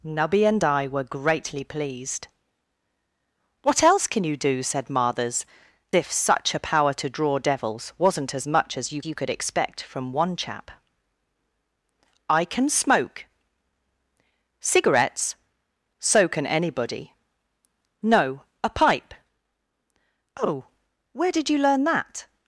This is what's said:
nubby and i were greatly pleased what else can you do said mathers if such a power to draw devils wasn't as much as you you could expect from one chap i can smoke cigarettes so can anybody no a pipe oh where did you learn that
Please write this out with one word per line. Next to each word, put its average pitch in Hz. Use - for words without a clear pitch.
nubby 156
and 214
i 143
were 135
greatly 143
pleased 135
what -
else 359
can 208
you 156
do 131
said 135
mathers 120
if 170
such -
a 151
power 147
to -
draw 139
devils 123
wasn't 165
as 135
much 151
as 123
you 147
you 160
could -
expect -
from 127
one 165
chap -
i 160
can 254
smoke -
cigarettes -
so 196
can 156
anybody 143
no 170
a 220
pipe -
oh 165
where 339
did 311
you 302
learn 277
that -